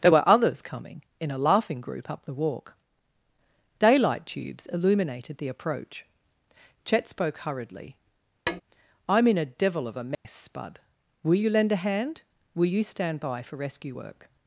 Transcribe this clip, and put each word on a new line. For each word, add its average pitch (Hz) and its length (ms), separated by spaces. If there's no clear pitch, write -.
There 180 100
were 160 180
others 196 340
coming - 420
in 156 100
a 139 80
laughing 151 440
group 127 280
up 151 140
the 143 100
walk; 143 420
daylight 214 460
tubes 131 420
illuminated 170 720
the 139 100
approach. - 560
Chet - 200
spoke 156 340
hurriedly. 131 580
"I'm 226 180
in 214 120
a 156 80
devil 156 420
of 110 80
a 123 80
mess, 131 280
Spud. - 500
Will 170 160
you 214 100
lend 214 220
a 202 60
hand? 208 440
Will 175 160
you 208 140
stand 165 360
by 123 220
for - 140
rescue 135 400
work?" - 360